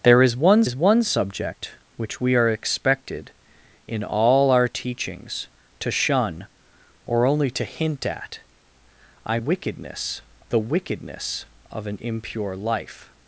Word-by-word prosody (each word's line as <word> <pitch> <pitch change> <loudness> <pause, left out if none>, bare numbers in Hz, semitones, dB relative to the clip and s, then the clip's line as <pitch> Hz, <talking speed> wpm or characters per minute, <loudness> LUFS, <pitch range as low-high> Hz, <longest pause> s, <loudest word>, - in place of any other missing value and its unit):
There 120 +1 +9
is 125 -2 +4
one 195 - +6
is 125 - -1
one 205 - +5
subject 100 - -2 0.2
which 115 +1 -6
we 125 0 +3
are 115 -1 +5
expected, 130 +4 -1 0.6
in 110 -2 -4
all 125 +6 +4
our 125 -1 +5
teachings, 125 - -6 0.3
to - - -2
shun, - - +1 0.6
or 120 +1 +3
only 145 -1 +2
to - - -2
hint 155 -3 -3
at: - - -6 0.9
I 115 +1 0
wickedness 150 +11 -4 0.3
the 115 - +3
wickedness 150 - -4 0.3
of 110 -1 -8
an 105 -1 -6
impure 110 -4 -5
life. 110 +2 -5
120 Hz, 130 wpm, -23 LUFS, 110-135 Hz, 0.9 s, There